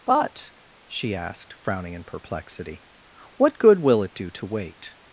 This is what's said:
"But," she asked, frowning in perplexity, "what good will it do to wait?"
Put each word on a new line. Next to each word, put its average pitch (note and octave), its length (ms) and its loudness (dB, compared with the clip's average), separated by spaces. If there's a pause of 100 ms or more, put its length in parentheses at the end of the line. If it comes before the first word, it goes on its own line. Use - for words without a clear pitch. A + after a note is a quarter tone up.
"But," - 480 -2 (340)
she - 280 -6
asked, F2 400 -10
frowning F2+ 400 -6
in F2 120 -12
perplexity, E2 800 -12 (500)
"what C#4+ 220 2
good G#3 200 8
will B2 240 4
it F#2 100 -8
do F2+ 180 -10
to - 140 -10
wait?" G2 500 -10 (180)